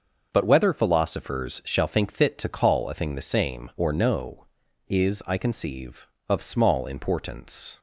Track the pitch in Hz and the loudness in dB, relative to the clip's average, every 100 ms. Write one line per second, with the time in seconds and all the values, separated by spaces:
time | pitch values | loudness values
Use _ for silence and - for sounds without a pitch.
0 | _ _ _ 104 101 147 202 - 98 82 | _ _ _ 0 4 4 4 2 2 4
1 | 80 - - 67 64 - - - 82 110 | 2 -2 -4 -6 -4 -6 -2 0 2 0
2 | 104 - 147 - 110 - 110 71 53 76 | -2 0 0 0 -6 0 2 2 -2 -4
3 | 78 69 - 117 73 62 60 - 82 76 | -4 -2 0 0 0 -6 -14 -4 -2 2
4 | 117 87 62 - _ _ _ _ _ 95 | 0 0 -4 -12 _ _ _ _ _ 2
5 | 95 101 - 92 123 113 78 65 65 - | 2 0 -2 -2 0 -2 -4 -6 -12 -16
6 | - _ - 98 - 120 110 71 64 67 | -20 _ -4 0 2 4 4 2 -2 -6
7 | - 82 - 57 - - - - | -4 -4 -4 -12 -6 -4 -4 -6